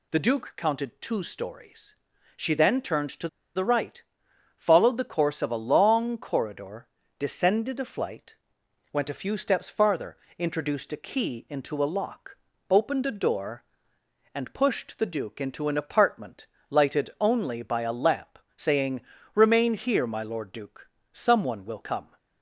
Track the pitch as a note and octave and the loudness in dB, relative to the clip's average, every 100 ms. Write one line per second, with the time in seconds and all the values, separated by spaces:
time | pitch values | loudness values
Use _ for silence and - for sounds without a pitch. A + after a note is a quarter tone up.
0 | _ D#3 F#3+ C4+ - - E3 C#3 C3+ _ | _ 0 0 0 -4 -4 -2 -2 -6 _
1 | - A3 - - G2 D#2+ D#2+ - - _ | -6 -4 -4 -6 -6 -8 -14 -12 -12 _
2 | _ _ _ - - D3+ E3 B3+ - D3+ | _ _ _ -6 -2 4 4 4 -2 -2
3 | D3 - E3 _ _ F#3 G3 A#3+ G#2 - | -2 -6 -10 _ _ -4 0 0 -2 -12
4 | _ _ _ _ _ _ - E3 A3+ A#3+ | _ _ _ _ _ _ 6 6 6 2
5 | B3 - D3 - C3+ A#2 A2+ D3+ G#3 A3+ | -4 0 0 0 -4 -4 2 4 6 4
6 | A#3 A#3 - D3+ A2 F#2+ G2 A2 _ _ | 0 -8 -2 -2 -2 -8 -14 -14 _ _
7 | _ _ C#3+ - F3 A3 A3+ B3 B3+ - | _ _ -2 2 2 2 -2 -6 -8 -6
8 | F#2+ A2+ - - _ _ _ _ _ D3 | -6 -8 -20 -20 _ _ _ _ _ -4
9 | C#3+ C#3 F#3+ G#3+ - F#3 - - G#3+ E3+ | -4 -4 -4 -4 0 0 0 2 2 2
10 | F#2+ - _ - E3+ - C#3+ C#3+ - D3 | -6 -14 _ -6 -4 -2 -4 -4 -4 -8
11 | - C4+ F#3 A#2 - C#3 - D3 C#3+ F#3+ | -6 -4 -4 -6 -8 -10 -6 -2 -2 -2
12 | C#3 - - - _ _ _ G3 G#3+ C#4 | -6 -10 -20 -20 _ _ _ 2 4 -4
13 | C4 G#3 E3 G#2 G2 A#2 _ _ _ _ | -4 -2 -2 -2 -4 -12 _ _ _ _
14 | _ _ _ C#3+ C3 - C4+ - - - | _ _ _ -10 -10 0 0 0 -10 -6
15 | G3+ E3 A2 - C3+ C3 D3+ D3 D3 - | -4 -2 -6 -6 -8 -4 -2 -4 0 4
16 | G3 - G#2 - - _ _ C#3+ C#3+ D3 | 4 2 -16 -16 -20 _ _ 4 4 2
17 | C3 - G#3+ A#3+ D#3+ A#2+ A2 A#2 A#2 A#2+ | -2 0 2 2 -2 -6 -4 -2 -2 2
18 | D#3 B2 - - _ - - C#3+ C3+ B2+ | 2 2 -6 -20 _ -4 0 0 0 -6
19 | - - - G#3 A3 A3+ A#3 A3+ B3+ G3+ | -10 -20 -6 4 6 6 2 0 0 0
20 | A#2+ A2 A2 A2+ G2+ - G2+ - - _ | 0 -4 -4 -6 -8 -12 -14 -18 -20 _
21 | _ - - A#3 D3 G#2+ F#2+ A2 - A2+ | _ 0 4 4 2 -6 -8 -10 -6 -6
22 | - _ _ _ | -6 _ _ _